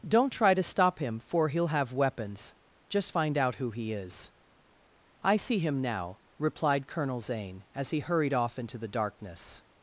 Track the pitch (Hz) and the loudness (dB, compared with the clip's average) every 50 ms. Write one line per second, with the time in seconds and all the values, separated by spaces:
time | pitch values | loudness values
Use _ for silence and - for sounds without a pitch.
0 | - 160 208 226 262 269 - - 226 196 190 180 180 - - - 185 180 - - | 0 4 4 4 4 4 2 4 4 6 6 4 2 0 2 4 4 4 4 0
1 | 156 120 113 113 - - - 170 156 151 135 170 170 156 160 147 139 117 127 131 | -4 -4 -4 -6 -6 0 2 2 2 2 2 0 0 2 2 0 0 0 2 2
2 | 139 135 - - 110 104 104 101 - - - _ _ _ _ _ _ _ - 202 | 2 2 2 -2 -8 -8 -8 -12 -14 -16 -18 _ _ _ _ _ _ _ -2 -2
3 | 190 - - 175 156 151 143 143 135 127 123 - 131 120 101 117 113 110 110 101 | -2 0 -2 0 0 2 2 2 2 2 0 -2 -6 -4 -4 -4 -4 -4 -4 -4
4 | 95 92 - - - - _ _ _ _ _ _ _ _ _ _ _ _ _ _ | -6 -10 -12 -14 -16 -16 _ _ _ _ _ _ _ _ _ _ _ _ _ _
5 | _ _ _ _ - 185 214 208 - - 240 196 160 156 143 135 131 123 113 95 | _ _ _ _ 2 2 2 2 2 0 0 2 2 2 0 0 0 -2 -2 -4
6 | 87 87 92 _ _ _ _ - 147 151 - - 160 147 139 143 135 - - 170 | -4 -6 -10 _ _ _ _ -2 -2 -2 0 2 2 2 2 2 0 -4 -4 -4
7 | 147 135 127 120 107 - 120 110 104 95 92 95 - _ _ 139 139 - - 151 | -2 -2 -2 -4 -4 -4 -4 -4 -4 -8 -10 -12 -16 _ _ -6 -4 -2 -2 -4
8 | 127 - 175 165 151 135 139 127 120 120 - - 117 110 - 110 113 104 104 120 | -2 0 0 2 2 2 2 0 0 0 -2 -6 -8 -8 -6 -8 -8 -4 -2 0
9 | 107 104 - _ 107 95 85 - - - - - _ _ _ _ | -2 -2 -2 _ -14 -14 -12 -14 -14 -14 -16 -16 _ _ _ _